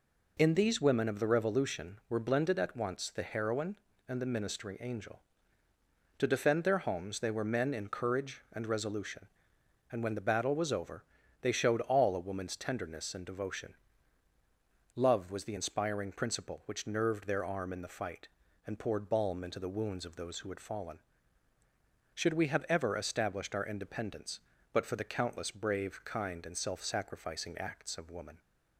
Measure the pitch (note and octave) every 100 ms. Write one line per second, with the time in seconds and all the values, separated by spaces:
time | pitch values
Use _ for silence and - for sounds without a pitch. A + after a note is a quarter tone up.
0 | _ _ _ - D#3+ D#3+ G#3+ A3 C#3+ A#2+
1 | A2+ G#2 A2 A#2 A2 A2+ C3+ - E2+ G2+
2 | _ A#2 A2+ C3+ D#3+ F#3 F3+ A#2+ G2+ F2+
3 | - - G#2 A2+ G#2+ B2 E3+ G#3 _ _
4 | - B2+ B2+ A#2 G2 - G#2+ F#2+ B2 A#2
5 | - - _ _ _ _ _ _ _ _
6 | _ _ C#3 C3 D3 D#3 E3+ F#3+ - F2+
7 | F#2+ G2 A#2 A2 G#2+ A#2 C3+ B2 G2+ -
8 | A#2+ B2+ C3+ - _ A2 A2+ A2 G#2 G#2
9 | F#2+ - - _ _ _ _ _ _ A#2
10 | A2+ G#2 G2 A2 B2 D3 E3 G#2 E2+ E2
11 | _ _ _ _ B2+ - B2+ A2+ - C3+
12 | A2+ F2+ F2+ F#2+ F#2 - - B2 E2+ D#2+
13 | - G2 F2+ F#2+ F#2+ - - - _ _
14 | _ _ _ _ _ _ _ _ _ -
15 | C3 A2+ F2 G2 - G#2 - - G#2 G2+
16 | G2 - A#2 G#2+ - E2 - G#2 - G#2+
17 | A2+ G#2 G2 G2 F#2 G2 F#2 F2+ F2 -
18 | F#2+ - - _ _ _ - G#2+ B2 G#2+
19 | G2+ A2 G#2 F2+ F2+ F#2 F#2 G2+ A2 F#2
20 | F2 - E2+ - G2 F2 - G#2+ E2+ D#2+
21 | _ _ _ _ _ _ _ _ _ _
22 | _ - E3+ D#3 D#3 D#3 - E3 B2 G2+
23 | - - G#2+ F#2+ - G2+ G2+ G#2 G2 -
24 | G#2+ D#2 - - _ _ _ A#2 - G#2+
25 | G#2 - A#2+ - E2+ G2+ G#2+ G2+ G2 -
26 | - A2+ G2 F2 E2 F2 G#2+ F#2 - G#2+
27 | F#2 - - D#2+ - E2 F#2 - - -
28 | E2 E2+ D2 D#2+ _ _ _